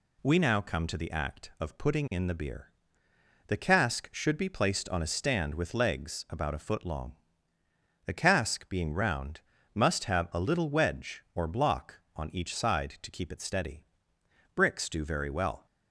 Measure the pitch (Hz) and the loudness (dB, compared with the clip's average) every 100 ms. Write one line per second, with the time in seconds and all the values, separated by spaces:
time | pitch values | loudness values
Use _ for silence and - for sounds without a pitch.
0 | _ _ 131 170 147 104 - 80 82 82 | _ _ 4 6 6 4 2 -2 -2 -2
1 | 85 80 69 - - - 78 - 147 151 | -4 -2 -4 -6 -20 -6 -6 0 0 0
2 | 143 90 90 85 71 55 - _ _ _ | -2 0 0 -2 -4 -6 -14 _ _ _
3 | _ _ _ _ - - - 185 123 - | _ _ _ _ -6 -4 6 6 6 0
4 | - - - 151 117 - 98 95 - 87 | -8 -2 0 0 -4 2 2 2 -2 -2
5 | 80 - 143 117 73 76 87 117 120 67 | -2 -2 0 0 0 -2 -4 2 0 0
6 | 71 - - 78 76 76 - 110 90 73 | -6 -12 -10 -4 -4 -4 -4 -4 -2 -6
7 | 64 - _ _ _ _ _ _ _ _ | -6 -14 _ _ _ _ _ _ _ _
8 | - - 170 185 113 - - 95 80 80 | -8 2 4 4 2 -6 -4 -2 0 0
9 | 110 71 67 78 _ _ _ 104 135 - | 0 0 -6 -12 _ _ _ 2 2 2
10 | - 90 87 85 92 175 160 147 127 67 | 0 0 0 -2 0 0 0 2 2 0
11 | - - _ - 82 101 143 71 - - | -10 -16 _ -4 -2 0 0 0 -6 -20
12 | _ - 78 90 85 - 117 85 69 - | _ -8 -6 -4 -6 -2 0 0 -2 -10
13 | - - 92 - - 95 80 71 _ _ | -16 -8 -8 -8 -4 -4 -4 -10 _ _
14 | _ _ _ _ _ - 185 - - 82 | _ _ _ _ _ 2 2 2 -6 -4
15 | 76 73 71 73 92 50 _ _ _ | -2 -2 -2 -2 -2 -4 _ _ _